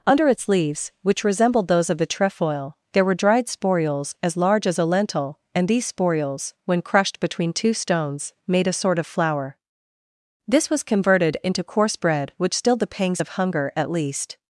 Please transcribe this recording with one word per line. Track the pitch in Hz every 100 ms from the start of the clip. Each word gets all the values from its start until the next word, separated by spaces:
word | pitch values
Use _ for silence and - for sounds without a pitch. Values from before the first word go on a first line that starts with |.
| -
Under | 285 302
its | 233 -
leaves, | 190 151 147 - _
which | 190 196
resembled | 208 196 233 240 180
those | 170 170
of | 160
the | 165
trefoil, | - 196 - 165 143 139 - _
there | 196
were | 190
dried | 180 202 233
sporules | 240 - 190 180 156 143 143 -
as | 175
large | 170 180 214
as | 196 170
a |
lentil, | 165 185 208 165 139 - _
and | 175 180
these | 240 -
sporules, | - 180 156 143 139 - _
when | - 175
crushed | - 202 - -
between | 170 - 170
two | - 226
stones, | 226 - 170 147 143 - _ -
made | 185 185
a |
sort | 175 196 170
of |
flour. | 156 - 160 147 135 - _ _ _ _ _ _ _ _ -
This | 262 -
was | 302
converted | - 202 196 185 165 143
into | 185 185
coarse | 170 - 214 -
bread, | 170 151 139 _
which | 180 -
stilled | 240 240
the | 196
pangs | - 185 175
of | 160
hunger | - 185 165 139
at | - 147
least. | 170 143 139 - - _